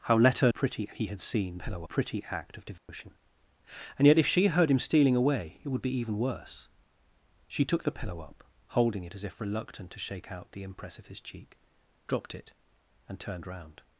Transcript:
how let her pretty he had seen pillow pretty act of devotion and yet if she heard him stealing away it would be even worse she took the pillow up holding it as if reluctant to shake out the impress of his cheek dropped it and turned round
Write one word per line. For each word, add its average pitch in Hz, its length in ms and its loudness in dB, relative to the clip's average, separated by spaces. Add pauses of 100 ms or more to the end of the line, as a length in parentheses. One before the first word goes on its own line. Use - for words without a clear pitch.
how 117 120 6
let 123 220 6
her 123 140 6
pretty - 360 -2
he - 180 -4
had 92 140 -6
seen 90 380 -2
pillow 90 320 -6
pretty - 420 -4
act 85 280 -8
of - 80 -16
devotion - 460 -14 (840)
and 143 80 6
yet 151 140 10
if 147 60 2
she 190 200 4
heard 160 240 4
him 135 80 6
stealing 139 380 4
away 123 480 0
it 147 40 -6
would 127 140 -2
be 131 140 -2
even 113 220 -2
worse 107 500 -6 (800)
she - 180 0
took - 180 0
the - 80 0
pillow 90 280 -6
up - 240 -16 (240)
holding 110 360 2
it 87 120 -10
as 98 80 -8
if - 160 -10
reluctant 104 520 -6
to 101 80 -14
shake - 300 -10
out 92 220 -12
the 98 100 -12
impress 95 360 -12
of - 100 -20
his 98 120 -14
cheek - 380 -16 (480)
dropped - 280 -4
it - 180 -14 (560)
and 95 100 -10
turned 90 280 -8
round 87 360 -12 (180)